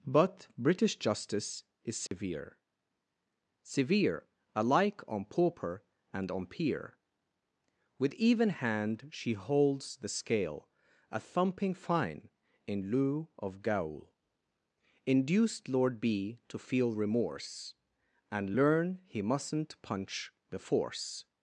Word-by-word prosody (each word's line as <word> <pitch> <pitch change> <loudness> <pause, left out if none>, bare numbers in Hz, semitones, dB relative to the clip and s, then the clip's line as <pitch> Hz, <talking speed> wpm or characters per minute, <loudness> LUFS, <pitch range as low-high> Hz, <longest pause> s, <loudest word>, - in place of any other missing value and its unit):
But 175 +9 +4
British 185 - +4
Justice 110 - -2 0.2
is - - -4
severe - - -6 1.1
severe 175 +9 +2 0.3
alike 140 - +4
on 105 -2 -4
pauper 105 - 0 0.3
and 95 -1 -4
on 95 -1 -4
peer; - - -3 1.0
with 135 +2 +2
even 230 0 +6
hand 115 - -1
she 120 -7 -2
holds 140 +5 +2
the - - -8
scale; - - -1 0.4
a - - -2
thumping 185 +1 0
fine, 170 - -1 0.3
in 100 -1 -4
lieu 135 +6 +1
of 95 -1 -8
gaol, 100 -8 -2 0.9
induced 160 - +3
Lord 130 -3 +2
B 110 0 -1
to - - -8
feel 125 -3 +1
remorse 105 +2 -2 0.6
and 100 0 -2
learn 165 +7 +4
he 115 - -5
mustn't 145 +7 -1
punch 95 -3 -5 0.2
the - - -7
Force." - - -2
130 Hz, 110 wpm, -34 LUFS, 105-170 Hz, 1.1 s, even